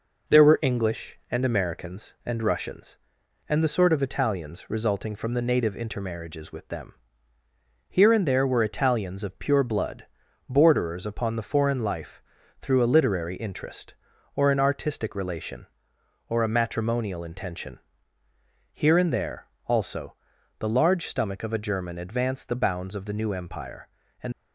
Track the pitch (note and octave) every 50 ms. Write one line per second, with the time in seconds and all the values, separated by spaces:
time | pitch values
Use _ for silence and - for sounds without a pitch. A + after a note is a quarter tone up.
0 | _ _ _ _ _ _ D3 D#3 D3+ D3 D#3 - - C3+ B2+ A#2+ A2+ A2 A2 -
1 | - - - - _ _ - B2 C3 B2+ A#2 G2+ F#2 F2 E2 - - F2 F2+ F#2
2 | - - _ _ _ A#2+ A#2+ A2+ A2+ G#2 F2+ - - - - - - - - _
3 | _ _ _ _ _ _ _ _ _ - D3+ D#3 D#3+ D3+ - - F3+ F3 E3 C#3+
4 | C#3 C3 - - C3 A#2 G2+ F2+ D#2+ D2 E2+ - - _ A2+ A2 A2 A2 G2+ G2
5 | - A2 G#2 - - A#2 A#2+ B2 A#2+ A#2+ B2 B2+ A#2 G#2+ G2 - A2+ A2 - G#2+
6 | G2 F#2+ F2 E2+ E2+ E2 D#2 D#2+ D#2 - - D#2 _ _ - D#2+ C2 - - _
7 | _ _ _ _ _ _ _ _ _ _ _ _ _ _ _ _ _ _ - F3+
8 | G3 A3 A3+ A3 F#3 D3+ C3 C3 C#3 C3 B2+ A#2+ A2 G#2+ - - C3+ C3 B2 A2+
9 | G2 F2+ F#2 G2 G#2+ F#2 - _ - - C#3+ C#3 C3+ A#2+ A2+ G2+ E2 B1+ - -
10 | - _ _ _ _ _ _ _ _ - B2 C#3 D#3 E3 D3 A2+ F2 E2 E2+ F#2
11 | F2+ G#2+ - - B2 A2+ A2+ A2+ G#2+ - - C#3+ C#3+ C#3 C3+ B2+ A2+ G#2 F#2 E2
12 | D2+ - - - _ _ _ _ _ _ _ - - - C3 B2+ A#2+ A#2+ C3+ D#3+
13 | C#3+ A#2 F#2+ F2 E2 E2+ F2+ - A2+ G2+ F2+ - - - - - - - - _
14 | _ _ _ _ _ _ _ - C#3+ C#3+ C#3 C#3 C#3 C#3 C#3 - - D3+ - -
15 | - G#2 - G2 F#2 F2+ F2 D#2+ - - B1+ B1 - _ _ _ _ _ _ _
16 | _ _ _ _ _ _ A#2 A#2 A2+ G#2+ A2 A#2+ A#2 - - A#2 G#2+ A#2 A#2 A#2+
17 | A2+ G2+ F#2 E2+ E2+ E2 E2 - - F2+ E2+ - - - B1+ - _ _ _ _
18 | _ _ _ _ _ _ _ _ _ _ _ _ _ _ _ - - D3+ E3 F3
19 | F3+ F3 C3 G2+ F2 D2+ B1+ - - _ _ _ _ - B2 A2+ G2+ - - E2+
20 | C#2+ - - _ _ _ _ _ _ _ _ _ G#2+ G#2+ A2+ B2+ D3 F3 F#3+ F3
21 | - - - - A2+ G2 F#2+ - - G#2+ A2+ A2 G#2 G#2+ G2 F#2+ F2+ F2 E2+ F2
22 | F2+ F#2 G#2+ B2 B2+ C3 C3+ - - - B2+ B2+ B2 G2+ F2+ F2+ F2+ F#2+ G2 G2+
23 | G2 G#2 G#2 G#2 A2 G#2+ G2 F2+ F2+ E2+ - E2+ C2+ B1+ G#1 - - _ _ _
24 | _ _ _ _ - A#2+ A#2+ _ _ _